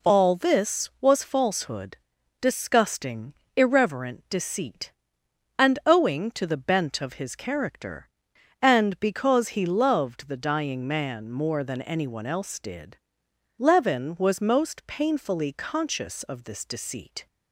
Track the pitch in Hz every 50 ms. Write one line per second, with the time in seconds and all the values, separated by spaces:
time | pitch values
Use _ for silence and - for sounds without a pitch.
0 | _ 175 202 202 190 180 180 180 - 349 320 208 202 - - - - - _ _
1 | - 269 277 - - - - 269 262 220 - - - - 120 101 95 98 - _
2 | _ _ _ _ _ _ _ _ - 254 - - - - - 233 214 - - -
3 | - 131 117 110 110 135 - _ _ _ _ - 262 240 262 277 254 180 143 123
4 | 127 123 131 - _ _ - 180 - - - - 165 110 - _ - - _ _
5 | _ _ _ _ _ _ _ _ _ _ _ - 269 269 262 - _ 302 330 370
6 | 320 196 139 143 190 226 - - 196 160 160 139 127 - 185 190 175 139 - -
7 | 147 127 - - 143 120 - - - 240 277 294 254 156 - _ - 98 82 69
8 | - _ _ _ _ _ _ _ _ _ _ _ - 262 254 226 214 208 185 _
9 | - 214 190 - - 269 262 247 226 - - 214 185 170 180 208 254 277 247 170
10 | 139 120 120 - - 139 139 127 131 151 147 151 151 143 131 127 123 135 151 156
11 | 147 135 123 110 107 113 120 131 151 160 156 147 139 127 131 123 - - 165 165
12 | 151 131 117 110 107 127 160 190 196 - - - - 104 87 85 76 - - _
13 | _ _ _ _ _ _ _ _ _ _ _ - 240 302 349 370 254 208 139 123
14 | 127 151 170 - 190 190 190 - 208 214 233 277 320 - - - _ - - -
15 | 294 311 311 277 - - 190 165 151 143 - - - - - 311 320 285 - -
16 | - 92 - - - - 139 120 120 - 104 - - _ 120 113 - - - 110
17 | - - _ - - _ _ _ _ _